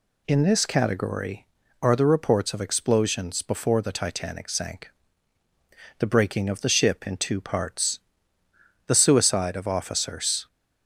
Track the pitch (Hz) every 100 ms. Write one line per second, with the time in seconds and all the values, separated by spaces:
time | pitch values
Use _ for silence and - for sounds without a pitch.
0 | _ _ - 143 160 214 - - 113 95
1 | 104 101 98 104 _ _ _ _ 127 120
2 | 139 156 - 107 - 101 98 - - 110
3 | 110 - 87 - - - - 113 104 -
4 | 87 - 87 85 - - 85 85 - _
5 | _ _ _ _ _ _ _ - - _
6 | 113 117 104 107 98 98 - - 113 90
7 | - 95 - 98 - 95 90 - - -
8 | _ _ _ _ _ _ _ _ - 123
9 | - 135 - 101 90 92 98 95 - 104
10 | - - - - - _ _ _